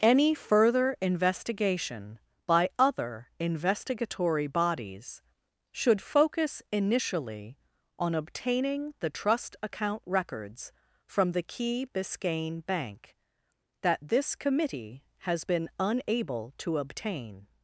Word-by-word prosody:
Any 270 +8 +7
further 255 +1 +4
investigation 180 - 0 0.3
by 170 +1 +5
other 120 - +2
investigatory 175 - 0
bodies 125 - -2 0.5
should 220 -5 +3
focus 305 0 +2
initially 170 - -1 0.4
on 170 -2 0
obtaining 265 - -2
the 160 -3 -2
trust 215 +9 0
account 210 0 -3
records 125 - -3 0.3
from 190 -3 +1
the 180 -1 0
Key 240 +7 -3
Biscayne 165 -4 -3
Bank 155 - -5 0.6
that - - +3
this 235 - +1
committee 210 - -2 0.2
has 170 -3 -2
been 170 -2 -1
unable 190 - -1
to 160 -3 -2
obtain. 135 - -6
180 Hz, 100 wpm, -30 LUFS, 150-230 Hz, 0.6 s, Any